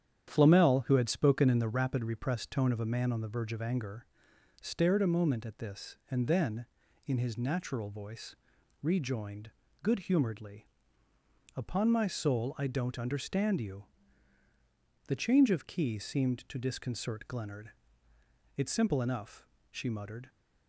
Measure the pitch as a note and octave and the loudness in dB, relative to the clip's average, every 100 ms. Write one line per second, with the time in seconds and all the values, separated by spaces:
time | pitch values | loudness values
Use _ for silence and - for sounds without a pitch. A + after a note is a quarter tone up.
0 | _ _ - - D3 F3+ D#3+ C3 B2 C3+ | _ _ -4 6 8 10 8 4 4 4
1 | A#2+ - C#3+ C3+ C3 A#2+ A2+ A#2 C3 C3 | 4 2 2 6 4 4 0 -2 -2 -2
2 | A2+ A2+ - A#2+ - - C3 A2+ A2+ B2 | -4 -4 -4 -4 -4 0 0 0 -2 -2
3 | B2 A#2 A2 A#2 A2 A2+ A2+ B2+ G#2 G#2+ | 0 -2 -4 -6 -6 -6 -4 -4 -6 -12
4 | _ _ _ _ _ _ - - E3+ G3 | _ _ _ _ _ _ -14 0 2 4
5 | F#3+ E3+ E3+ A#2+ A2+ - G#2+ G2+ - - | 2 4 2 0 -4 -8 -10 -8 -16 -20
6 | _ B2+ A#2+ F3+ C3+ A2 A#2+ _ _ _ | _ -2 2 2 2 -4 -10 _ _ _
7 | - B2+ B2 A2 B2 F3 - B2 G#2 G#2 | -4 -2 -2 -2 -2 -2 -4 -6 -6 -8
8 | G2+ A2+ - - _ _ _ _ C#3+ F#3 | -12 -12 -16 -20 _ _ _ _ 0 0
9 | B2+ A#2+ G#2 G2+ A2 _ _ _ G#3 A3+ | 0 -4 -4 -10 -14 _ _ _ -2 -2
10 | - F3+ A#2+ G#2+ G#2 G#2 _ _ _ _ | 2 2 2 -4 -12 -16 _ _ _ _
11 | _ _ _ _ _ - - F#3 A3 A#3 | _ _ _ _ _ -10 -4 0 2 2
12 | G#3 - D3+ B2 B2 - C#3 B2+ B2 B2 | 0 0 0 0 -2 -4 -4 -2 -4 -4
13 | A#2+ C#3 - F#3+ G#3+ F#3 G#2 G2 - _ | -4 -4 -2 -2 0 0 -4 -8 -16 _
14 | _ _ _ _ _ _ _ _ _ _ | _ _ _ _ _ _ _ _ _ _
15 | - C3 - C4+ B3+ F3 - - C3+ G#2+ | -8 -4 4 6 6 4 -2 -4 -2 -2
16 | - C#3+ C3 B2 - B2+ B2+ - - A#2 | -4 0 0 0 -6 -6 -6 -4 -6 -6
17 | - G#2+ - B2 G#2 G2+ G#2+ _ _ _ | -6 -8 -8 -8 -8 -10 -16 _ _ _
18 | _ _ _ _ _ - C3+ - A3 C#3 | _ _ _ _ _ -6 -4 0 2 2
19 | B2 A#2+ G#2 - _ _ _ - B2+ G#2+ | 0 -2 -6 -18 _ _ _ -6 -4 -4
20 | G2+ A2+ B2+ _ _ _ | -6 -12 -14 _ _ _